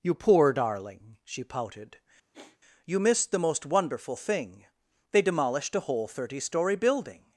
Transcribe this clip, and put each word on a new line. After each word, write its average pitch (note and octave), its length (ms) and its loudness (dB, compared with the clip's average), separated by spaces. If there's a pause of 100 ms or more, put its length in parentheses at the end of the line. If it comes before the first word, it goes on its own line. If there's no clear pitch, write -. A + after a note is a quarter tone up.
"You F3 120 0
poor D#3+ 360 6
darling," G#2+ 720 -4
she - 200 -12
pouted. A2+ 540 -10 (880)
"You F3+ 140 -2
missed A3+ 320 2
the F#3+ 80 0
most E3 260 0
wonderful D3 520 -2
thing! G#2 480 -6 (480)
They G#3 80 6
demolished C#3+ 520 0
a G3 140 -4
whole A2+ 220 -2
thirty C3 320 -8
story F3 340 -2
building!" A3+ 480 -2 (140)